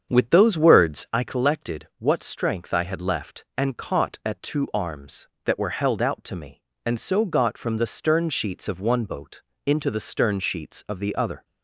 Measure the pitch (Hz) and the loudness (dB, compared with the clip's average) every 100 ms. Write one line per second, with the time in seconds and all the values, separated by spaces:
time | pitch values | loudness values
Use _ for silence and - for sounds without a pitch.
0 | _ 123 120 175 226 165 165 117 82 76 | _ 2 6 6 6 6 8 8 6 -2
1 | - 117 120 127 135 156 - 76 - _ | -4 -4 -2 0 0 -2 -6 -10 -10 _
2 | 113 170 - - 170 95 - 87 87 92 | -2 -2 -4 -4 -2 -4 -2 -2 -2 -4
3 | 90 82 - - _ - 135 127 - 185 | -2 -4 -6 -20 _ -4 -4 -4 -2 0
4 | 101 - 110 104 - 147 139 107 87 76 | 0 -2 -6 -6 -4 -2 -2 -2 -2 -6
5 | 71 - - _ - - 95 - 139 104 | -10 -10 -12 _ -4 -2 -2 0 -2 0
6 | 123 - - 92 71 - _ _ 117 120 | -2 -4 -8 -8 -10 -16 _ _ -4 -4
7 | - 190 214 151 117 - 117 110 117 - | -2 -2 0 2 0 -2 -4 -2 -2 -2
8 | 156 160 170 - 104 90 - 90 104 123 | 0 2 0 -2 -4 -4 -6 -2 0 0
9 | 110 71 73 - _ _ - 147 143 107 | -2 -6 -10 -20 _ _ -2 0 0 -2
10 | - - 113 98 - 87 76 - - 95 | -4 0 0 0 -4 -6 -8 -12 -8 -4
11 | 101 - 113 78 _ _ | -4 -2 -4 -4 _ _